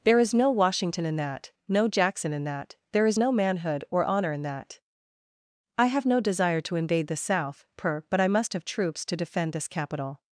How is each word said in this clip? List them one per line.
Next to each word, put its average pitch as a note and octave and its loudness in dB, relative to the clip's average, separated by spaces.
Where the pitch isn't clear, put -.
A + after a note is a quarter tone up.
There A3+ 6
is A#3 2
no B3 4
Washington F#3 0
in D#3 -2
that, C#3+ -8
no G3+ 2
Jackson F#3 0
in D3 -4
that, C#3+ -8
there G#3 4
is A3 2
no B3 2
manhood F#3 0
or F3+ 2
honor F#3+ 0
in D3 -6
that. C#3 -10
I A#3+ 4
have C4 0
no B3 4
desire F3+ 2
to E3+ -4
invade E3 0
the D#3 -4
South; D#3 -4
per D#3 -4
but F#3+ 2
I F#3+ 4
must G#3+ 0
have F3 -4
troops - -4
to - -4
defend E3 -4
this D#3 -6
capital. C#3+ -6